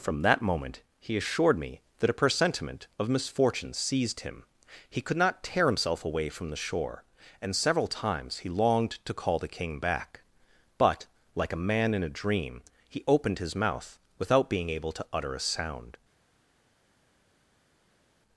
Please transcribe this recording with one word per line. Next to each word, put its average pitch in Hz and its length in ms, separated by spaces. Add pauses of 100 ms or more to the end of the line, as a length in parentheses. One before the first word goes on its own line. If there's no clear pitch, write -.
From 76 220
that 107 180
moment 76 400 (160)
he - 180
assured 131 440
me 65 240 (160)
that 113 100
a - 120
presentiment 131 680 (100)
of 107 100
misfortune 131 640
seized - 500
him; - 240 (440)
he - 100
could 151 180
not 180 260
tear 180 240
himself 85 360
away 78 240
from 78 220
the 76 60
shore, 73 480 (360)
and 98 160
several 156 320
times 78 520
he - 100
longed 113 440 (120)
to - 80
call 87 240
the 90 100
king 82 300
back, - 460 (560)
but, 95 260 (300)
like 90 180
a 85 120
man 110 280
in 101 80
a 82 80
dream, 73 540 (240)
he - 180
opened 139 320
his 85 180
mouth 95 440 (180)
without 131 320
being 87 220
able 80 200
to - 220
utter 69 220
a 65 40
sound. 65 600 (2250)